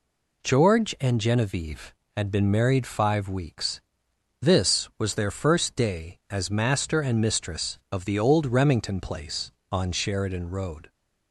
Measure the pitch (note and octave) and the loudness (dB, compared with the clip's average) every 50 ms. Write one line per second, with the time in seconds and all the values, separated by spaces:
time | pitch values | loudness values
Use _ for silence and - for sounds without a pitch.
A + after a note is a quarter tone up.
0 | _ _ _ _ _ _ _ _ _ - B2+ C3 D#3+ G3 A3 A#3 A3 - - _ | _ _ _ _ _ _ _ _ _ 2 4 6 6 6 6 4 2 -2 -4 _
1 | - B2+ A#2+ A2+ G2+ A2+ A#2+ B2 A2+ G2 - F2+ D#2+ D#2 D2 - - - _ _ | 0 0 0 2 2 2 2 2 0 0 -2 -6 -6 -6 -10 -12 -14 -20 _ _
2 | _ _ _ G#2 G#2 G2 G2+ G2+ G2+ G2+ G2+ A2 A#2 B2+ C3+ C3+ A#2 - - - | _ _ _ -4 -4 0 0 2 2 4 4 4 4 4 2 2 0 -2 -2 0
3 | G#2+ G#2+ G#2+ G#2+ G2 G2 F#2+ F#2+ E2+ D#2+ _ - - - - - _ _ _ _ | 0 0 0 -2 -2 -4 -6 -6 -8 -10 _ -6 -6 -6 -6 -8 _ _ _ _
4 | _ _ _ _ _ _ _ _ - D3+ F#3 C#3+ F#2+ - - - - - _ _ | _ _ _ _ _ _ _ _ 2 4 4 4 4 2 0 0 -2 -8 _ _
5 | A2 G2+ - - G#2+ G2+ - - - D3 E3 E3+ - - _ - A#2+ G#2+ F#2 E2 | -4 -2 -2 -2 -2 -2 -4 0 2 2 2 2 0 -4 _ -2 -2 -2 -2 -6
6 | D#2+ F2 - _ _ _ G2 G2 F#2 G2 G#2 G#2+ A2 B2 C#3 - - - D#3+ D#3 | -10 -14 -16 _ _ _ -6 -4 -4 -2 -2 0 2 0 0 0 -2 -2 -2 -2
7 | D3 C3 A#2 A2 A2 A2 - - - - E2 - - - - - _ _ G2 F#2+ | 0 0 0 2 2 0 0 -2 -6 -6 -8 -8 -8 -8 -10 -14 _ _ -8 -6
8 | F2+ - G2+ G#2 G#2+ B2 D3+ E3 D3+ B2+ A#2 B2 C#3+ D3 C3+ A2+ - - G2+ F2+ | -2 -2 -2 2 4 4 4 4 2 2 2 4 4 4 4 2 0 -2 -6 -6
9 | - - F2+ D#2 D2+ D2+ - - - - _ _ _ _ G2+ F#2 F#2 F2+ E2+ - | -6 -8 -10 -10 -8 -10 -10 -10 -10 -10 _ _ _ _ -4 -2 -2 -2 -4 -4
10 | - A2 G2 G2 G2 F#2+ F#2 F2+ F2 E2+ F#2 F#2+ F#2+ F2+ D#2 D2+ D#2+ _ _ _ | -4 -2 -2 -2 -2 -4 -4 -6 -6 -6 -6 -6 -6 -6 -8 -12 -18 _ _ _
11 | _ _ _ _ _ _ | _ _ _ _ _ _